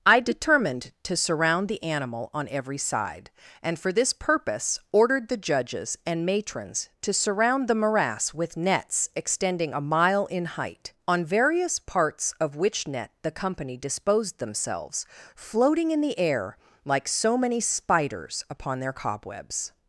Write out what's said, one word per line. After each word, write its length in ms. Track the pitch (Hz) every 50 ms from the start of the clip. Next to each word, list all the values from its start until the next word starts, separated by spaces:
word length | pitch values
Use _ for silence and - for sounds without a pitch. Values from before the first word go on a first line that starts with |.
| _
I 160 | 196 214 254
determined 720 | 240 247 - - - 311 311 285 220 151 127 123 - - _ _ _
to 120 | - 180
surround 540 | 170 - - 165 151 165 160 165 180 202 196
the 120 | 220 - -
animal 480 | 165 156 147 135 123 117 117 123 - -
on 140 | 147 147
every 320 | 104 127 143 123 131 139 139
side, 500 | - - 139 113 104 90 76 85 - - _ _ - - - -
and 160 | - 165 170
for 160 | - - 190 180
this 200 | 214 262 - -
purpose 680 | _ - - 302 311 _ - 107 117 - - - - _ _
ordered 380 | - 208 226 240 269 269 226 -
the 80 | 254
judges 580 | 208 - - 151 135 123 - - 92 - - - _ _
and 180 | 170 165 165 165
matrons 640 | 180 196 214 208 - - 123 104 - - - - - _ _ -
to 100 | 214 196
surround 540 | - - 214 196 202 226 240 262 269 262
the 80 | 220 233
morass 580 | 220 220 214 214 208 156 123 107 - - - -
with 240 | 147 170 165 -
nets 540 | 165 170 190 185 123 - _ - - - - _
extending 600 | 156 - - - - 196 185 185 170 170 147 120
a 80 | 147
mile 440 | 143 147 156 160 170 185 196 202 196 -
in 180 | 180 180 175
height, 480 | 160 - - 131 92 87 _ _ - _ _ _
on 200 | - 175 175 170
various 520 | 151 185 220 247 294 330 349 359 330 - -
parts 540 | _ - - 190 160 151 - - - - - _
of 160 | 160 147 143
which 320 | 147 185 220 - - - 160
net 240 | 139 123 107 - _ _ -
the 80 | 160
company 440 | - - 202 190 180 - 147 131 127
disposed 600 | 123 135 139 - - _ 202 208 220 226 180 - _
themselves, 680 | 127 107 104 - - 120 101 85 76 67 - - - - - - - - _
floating 560 | - - - - 214 247 285 311 330 330 320
in 80 | 320 302
the 180 | 294 294 - -
air 380 | 180 160 139 117 95 98 - _ _ _ _ _ _
like 200 | 143 139 139 -
so 300 | - - - - 220 233
many 240 | 254 254 240 240 240
spiders 840 | - - - - _ - 185 165 147 135 110 90 76 - - - - _
upon 320 | - - - 143 131 131
their 140 | 131 135 135
cobwebs. 800 | - - 117 104 107 - - 110 98 - _ - - - - _ _ _